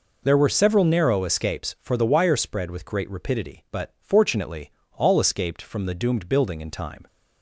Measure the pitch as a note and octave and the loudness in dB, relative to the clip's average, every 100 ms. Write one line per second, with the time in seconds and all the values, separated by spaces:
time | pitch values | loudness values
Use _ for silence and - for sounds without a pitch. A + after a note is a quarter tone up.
0 | _ _ C#3 C#3+ C#3+ - G#3 G#3+ E3+ E3+ | _ _ 2 4 4 4 2 4 4 4
1 | D3+ G2+ F2+ - G#2+ E2 - - - B2 | 2 2 0 -2 -2 -4 -8 -14 -4 0
2 | A2+ D3 F3+ C#3 - G#2 F2+ F2 - G2+ | 2 2 2 0 -2 -4 -6 -8 -6 -6
3 | F#2+ F#2+ - A#2+ D#2 D2 _ G2 - _ | -4 -8 -4 -4 -4 -14 _ -8 -8 _
4 | _ G3+ G#3+ A2+ D2 D#2+ D2 _ _ - | _ 4 4 0 -2 -8 -12 _ _ -2
5 | C#3+ F#3 - - F2 - - A2 F#2 F2 | 2 2 2 -2 -4 -6 -10 -6 -4 -2
6 | A#2+ A#2+ F2+ C3+ A2 D#2+ D#2 - D#2 A#1+ | -2 -2 0 0 0 -4 -8 -8 -8 -10
7 | - _ _ _ | -20 _ _ _